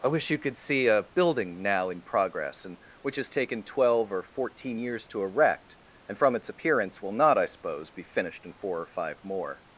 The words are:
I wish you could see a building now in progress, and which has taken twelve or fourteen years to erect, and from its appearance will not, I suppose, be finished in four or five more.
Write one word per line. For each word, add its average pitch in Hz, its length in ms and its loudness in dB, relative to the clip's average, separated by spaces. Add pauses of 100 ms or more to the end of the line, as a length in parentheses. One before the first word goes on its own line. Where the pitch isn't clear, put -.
I 127 40 2
wish 147 220 0
you 151 80 0
could 135 200 -4
see 135 300 2
a 107 160 6
building 117 580 0
now 95 280 0
in 90 120 -6
progress, 87 640 -2
and 90 140 -14 (220)
which 139 160 -4
has 135 120 -4
taken 120 340 -2
twelve 117 480 2
or 92 120 -4
fourteen 123 560 -6
years 117 320 -6
to 104 140 -4
erect, 98 540 2 (300)
and 101 120 -10
from 135 180 4
its 110 140 -6
appearance 113 540 -2
will 98 120 -6
not, 131 260 4
I 90 80 4
suppose, 80 440 -8
be 90 120 -14
finished 87 420 -6
in 82 100 -16
four 90 260 -6
or 82 60 -8
five 80 360 -8
more. 90 420 -6 (140)